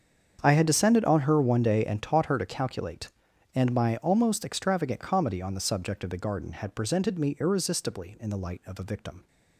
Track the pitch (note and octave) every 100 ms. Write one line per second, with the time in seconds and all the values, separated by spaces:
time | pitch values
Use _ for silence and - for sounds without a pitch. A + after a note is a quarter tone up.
0 | _ _ _ - C#3+ D3 D#3+ D3 G#3+ A#3
1 | - D#3 C#3 D3+ B2 A#2+ A2+ G#2+ A2 G#2
2 | - D#3 D#3 C3+ F#2+ - C3 - F#2 E2
3 | - _ _ _ _ C3 B2+ B2 A#2 A#2
4 | E3 G#3 A#3 G#3 - - F#3+ F#3 C#3 -
5 | - F#3+ C#3 F#2 F#2 F#2 - G#2 F2+ G2
6 | F#2 F2+ G#2+ G2 E2 E2 G#2 - G#2 F3
7 | G#3 F3+ C#3+ D3 D#3 G3 - E3+ - G2+
8 | F2+ G#2+ G#2+ G2+ F2+ F2+ - F#2 F#2 G#2
9 | - F2 _ _ _